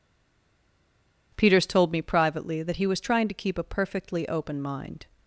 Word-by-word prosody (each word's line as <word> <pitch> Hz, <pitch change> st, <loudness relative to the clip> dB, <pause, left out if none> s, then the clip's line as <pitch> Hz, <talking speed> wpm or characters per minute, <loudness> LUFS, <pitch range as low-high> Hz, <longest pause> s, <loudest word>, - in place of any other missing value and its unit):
Peters 190 Hz, -5 st, +6 dB
told 180 Hz, -3 st, +3 dB
me 165 Hz, -1 st, -1 dB
privately 160 Hz, -1 st, 0 dB
that 175 Hz, +1 st, -4 dB
he 195 Hz, +1 st, 0 dB
was 190 Hz, -1 st, -1 dB
trying 230 Hz, -2 st, +2 dB
to 200 Hz, -, -7 dB
keep 190 Hz, -1 st, -5 dB
a 170 Hz, -, -2 dB
perfectly 190 Hz, -1 st, -4 dB
open 150 Hz, -3 st, -4 dB
mind. 140 Hz, -1 st, -9 dB
175 Hz, 160 wpm, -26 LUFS, 160-195 Hz, -, Peters